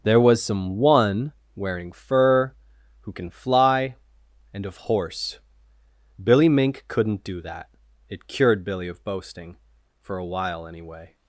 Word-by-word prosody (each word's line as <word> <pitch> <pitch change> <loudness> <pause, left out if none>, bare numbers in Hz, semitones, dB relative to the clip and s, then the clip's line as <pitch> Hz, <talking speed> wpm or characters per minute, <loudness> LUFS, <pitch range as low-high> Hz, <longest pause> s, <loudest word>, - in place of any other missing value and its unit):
There 110 +2 +5
was 120 -1 +5
some 95 -3 -4
one 130 -1 +3 0.2
wearing 90 -3 -7
fur 130 +5 +2 0.5
who - - -13
can 90 -1 -11
fly, 130 +4 +2 0.6
and 100 0 -9
of 95 - -12
horse - - -4 0.8
Billy 125 +10 +6
Mink 135 -3 +1
couldn't 105 -4 -2
do 90 -3 -9
that. - - -13 0.4
It - - -15
cured 115 -9 +2
Billy 90 -2 -7
of 90 0 -14
boasting, 90 -3 -10 0.4
for 95 - -9
a 90 - -8
while, 90 -2 -6
anyway. 80 0 -17
100 Hz, 140 wpm, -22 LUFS, 90-130 Hz, 0.8 s, Billy